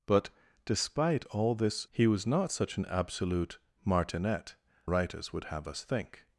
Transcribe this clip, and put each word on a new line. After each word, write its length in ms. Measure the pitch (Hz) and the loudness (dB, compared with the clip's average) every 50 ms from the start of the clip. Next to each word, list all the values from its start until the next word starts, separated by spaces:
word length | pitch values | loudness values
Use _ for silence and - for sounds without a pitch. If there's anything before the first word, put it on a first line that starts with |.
| _ | _
But, 240 | - 104 101 - - _ _ _ _ _ _ _ | 4 4 4 4 2 _ _ _ _ _ _ _
despite 600 | - 110 - - - _ 143 151 170 165 127 - | -2 0 0 0 -2 _ 0 2 2 2 0 -2
all 280 | - - 104 110 117 120 | -4 -2 0 2 2 2
this 300 | 110 113 107 - - - _ | 2 2 0 0 -2 -10 _
He 160 | _ - 117 | _ 4 4
was 200 | 113 107 95 98 | 6 4 4 2
not 260 | 113 135 180 190 - | 0 0 0 0 -2
such 280 | - - 107 - - 101 | -2 -4 -4 -2 -2 -6
an 80 | 92 | -4
absolute 720 | - 87 92 87 - - - 95 90 90 87 85 - - - _ _ _ _ _ | -2 -2 -2 -2 -2 -4 -4 -2 0 0 0 0 -2 -6 -20 _ _ _ _ _
martinet 720 | 101 95 87 85 - - 85 90 107 107 85 - - - _ _ _ _ _ _ | 2 2 2 2 0 -2 -2 -2 -2 -2 -2 -6 -12 -20 _ _ _ _ _ _
writers 460 | - 87 90 90 85 - 80 82 - | 0 0 0 0 -2 -6 -10 -12 -8
would 140 | - 82 78 | -8 -8 -8
have 200 | - 80 76 76 | -6 -10 -8 -8
us 180 | 78 76 - - | -8 -12 -12 -6
think. 420 | - 135 113 82 - - - - _ _ | -4 -4 -4 -4 -8 -16 -20 -20 _ _